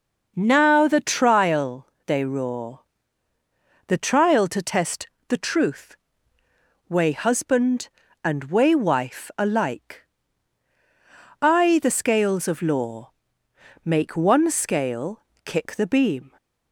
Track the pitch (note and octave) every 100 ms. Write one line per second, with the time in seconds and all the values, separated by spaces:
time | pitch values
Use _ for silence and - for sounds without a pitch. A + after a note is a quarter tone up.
0 | _ _ _ - G#3+ C#4 D4+ D4+ D4+ D4
1 | - - B3 G#3+ F#3 D3+ C3+ B2+ _ _
2 | - C#3+ C3+ C3+ B2+ B2 A#2 C3 _ _
3 | _ _ _ _ _ _ _ _ - F3+
4 | - C4+ F4 C4+ F#3+ G#3 F3+ G3 E3 -
5 | - _ _ B3 - E4+ G#3 - - -
6 | _ _ _ _ _ _ _ _ _ F3
7 | E3 D3 A3+ B3 - B3+ B3 B3 - _
8 | _ _ E3 C#3+ C3+ F#3+ C#4+ E4 F#3+ C3
9 | B2+ - - - G#3 A3 D#3+ A#2+ _ -
10 | _ _ _ _ _ _ _ _ _ _
11 | _ - - - D4 E4+ F4 E4 C4 -
12 | - A3 G3+ F#3+ F#3 D#3+ E3 C#3 A#2 A2+
13 | A2+ _ _ _ _ _ - _ E3 D#3+
14 | D#3 E3+ E3+ C#4 E4 - - D#3+ C3 A#2
15 | D3+ A3 _ _ - E3 - - G#3 C4+
16 | B3+ C3 C3 _ _ _ _